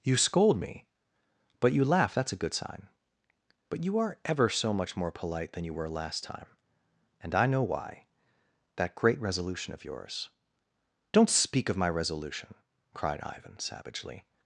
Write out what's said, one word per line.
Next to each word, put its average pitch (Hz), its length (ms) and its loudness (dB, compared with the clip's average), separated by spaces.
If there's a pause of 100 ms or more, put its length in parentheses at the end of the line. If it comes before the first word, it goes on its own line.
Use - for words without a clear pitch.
"You 131 140 4
scold 180 420 4
me, - 260 -8 (720)
but 127 140 4
you 139 120 4
laugh, 160 300 2
that's 131 160 0
a 95 100 -6
good 82 140 -4
sign. - 320 -10 (800)
But 165 140 -4
you 196 160 0
are 220 260 -2
ever 139 240 4
so - 240 0
much 92 240 -2
more 87 140 0
polite 82 420 -4
than 85 100 -6
you 82 100 -6
were 80 160 -4
last 80 340 -6
time - 220 -12 (800)
and 85 120 -4
I 104 100 6
know 135 160 2
why: 82 460 -4 (680)
that 87 180 -4
great - 260 2
resolution 90 540 -4
of - 100 -20
yours," 64 460 -10 (800)
"Don't 220 180 8
speak - 400 2
of 95 80 0
my 92 100 2
resolution," 80 680 -4 (400)
cried 73 260 -2
Ivan, - 380 -14
savagely. - 680 -12 (200)